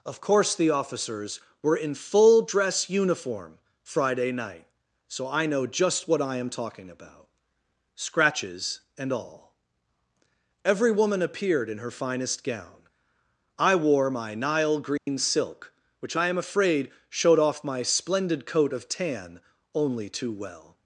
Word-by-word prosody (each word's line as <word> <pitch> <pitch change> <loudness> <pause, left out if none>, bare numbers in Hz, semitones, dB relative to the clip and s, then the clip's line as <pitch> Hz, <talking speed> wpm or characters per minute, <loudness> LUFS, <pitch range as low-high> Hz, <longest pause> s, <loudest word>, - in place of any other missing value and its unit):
Of - - -11
course 205 0 +4
the 165 -4 +3
officers 120 -7 -4 0.2
were 155 +2 +3
in 155 -3 -4
full 220 +10 +7
dress 195 -3 +1
uniform 135 - -2 0.2
Friday 125 -1 0
night, 105 -9 -8 0.4
so 130 0 -7
I 155 +3 +1
know 140 -4 -1
just 180 +3 0
what 160 -2 +2
I 135 -2 -4
am 125 0 -5
talking 110 -6 -9
about, 85 - -23 0.7
scratches 150 - 0 0.2
and 135 -1 -4
all. 110 -7 -10 1.1
Every 210 +5 +4
woman 210 -3 +2
appeared 170 - -1
in 110 - -7
her 120 +2 -9
finest 130 -1 -4
gown. 100 -8 -8 0.8
I 190 +1 +6
wore 145 -5 +3
my 115 -4 -6
nile 150 +6 +1
green 140 -1 -4
silk, - - -1 0.3
which - - -8
I 170 +2 +2
am 180 - -2
afraid 175 -6 +1 0.2
showed 165 -2 +5
off 150 -1 +2
my 130 -4 -4
splendid 175 +2 0
coat 150 -4 +2
of 125 - -8
tan 95 - -5 0.4
only 125 -9 -2
too 120 +2 -5
well. 105 -2 -13
145 Hz, 145 wpm, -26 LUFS, 120-175 Hz, 1.1 s, full